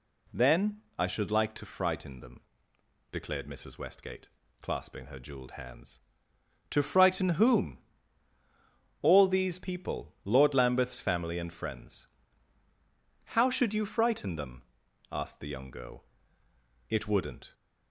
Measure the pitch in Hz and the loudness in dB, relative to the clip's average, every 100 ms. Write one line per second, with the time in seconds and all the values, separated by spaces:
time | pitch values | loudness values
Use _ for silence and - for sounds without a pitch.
0 | _ _ _ 95 131 165 208 208 _ - | _ _ _ 2 4 4 2 -4 _ -2
1 | 92 - 95 107 110 - 104 - 90 80 | -2 0 2 2 2 -4 -14 -2 0 0
2 | 71 64 64 65 _ _ _ _ _ _ | -6 -10 -12 -16 _ _ _ _ _ _
3 | _ 85 - 73 71 69 69 67 67 - | _ -8 -4 -6 -4 -8 -10 -10 -10 -8
4 | 67 62 - _ _ _ - 73 - 65 | -12 -12 -16 _ _ _ -6 -6 -6 -12
5 | 65 69 71 69 65 - 64 58 58 - | -10 -12 -10 -10 -10 -12 -12 -14 -16 -20
6 | _ _ _ _ _ _ _ - 143 190 | _ _ _ _ _ _ _ -2 2 6
7 | 185 180 185 156 240 220 80 64 _ _ | 6 4 0 4 4 4 0 -10 _ _
8 | _ _ _ _ _ _ _ _ _ _ | _ _ _ _ _ _ _ _ _ _
9 | 156 190 190 190 185 165 - 180 - 65 | 6 6 6 4 0 -2 -6 -6 -4 -6
10 | 62 _ 98 120 147 131 123 123 123 - | -8 _ 2 6 6 6 4 2 0 -2
11 | - 87 85 87 85 - 78 64 60 - | -2 -2 -2 -2 -4 -4 -6 -6 -14 -20
12 | - _ _ _ _ _ _ _ _ _ | -20 _ _ _ _ _ _ _ _ _
13 | _ _ - 226 254 247 233 214 208 - | _ _ -4 0 2 2 0 0 -2 0
14 | 233 226 98 80 67 65 _ _ _ _ | 0 0 -4 -4 -6 -10 _ _ _ _
15 | _ 78 73 - 73 67 65 65 60 58 | _ -6 -4 -8 -8 -8 -8 -10 -12 -12
16 | _ _ _ _ _ _ _ _ _ 110 | _ _ _ _ _ _ _ _ _ -4
17 | 104 101 80 62 - _ _ _ _ | 2 0 0 -10 -16 _ _ _ _